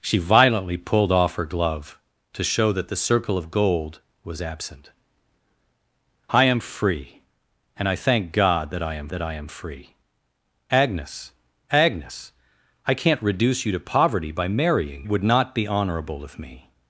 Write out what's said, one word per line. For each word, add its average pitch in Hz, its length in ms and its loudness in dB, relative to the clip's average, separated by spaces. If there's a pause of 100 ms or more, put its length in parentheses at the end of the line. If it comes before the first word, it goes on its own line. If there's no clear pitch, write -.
She - 160 0
violently 95 600 4
pulled 104 340 2
off 90 240 4
her 87 100 -4
glove 80 540 -4 (340)
to - 100 -6
show 110 300 0
that 92 140 -4
the 101 80 -6
circle 113 420 0
of 82 140 -6
gold 90 500 0 (220)
was 82 180 -10
absent. 78 500 -10 (1400)
"I 127 160 6
am 127 140 2
free, 87 640 -4 (560)
and 98 100 -2
I 95 80 2
thank 98 380 0
God 87 380 2
that 85 120 -6
I 80 120 -4
am 73 160 -10
that 85 120 -6
I 80 120 -6
am 76 140 -10
free." - 480 -14 (760)
"Agnes! 120 600 0 (380)
Agnes! 135 600 0 (540)
I 131 80 2
can't 156 280 2
reduce 107 440 0
you 104 60 0
to 87 80 -2
poverty 113 520 0
by 87 160 -2
marrying 98 600 -2
would 101 160 0
not 123 320 2
be 107 120 -2
honorable 82 560 -4
of - 160 -14
me." 65 320 -16 (180)